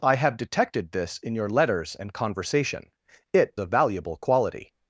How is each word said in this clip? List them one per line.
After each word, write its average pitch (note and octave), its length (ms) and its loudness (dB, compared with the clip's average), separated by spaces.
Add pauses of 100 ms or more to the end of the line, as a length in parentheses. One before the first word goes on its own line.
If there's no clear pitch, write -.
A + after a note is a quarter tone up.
I C3 120 6
have C3 200 2
detected A2+ 580 -2
this F2 260 -4
in A2+ 160 -6
your A2 120 -2
letters G#2+ 480 0
and G2+ 160 -10
conversation. G#2+ 800 -2 (440)
It F3+ 260 4
a G2 60 -2
valuable F#2 500 0
quality. A#2+ 580 0 (160)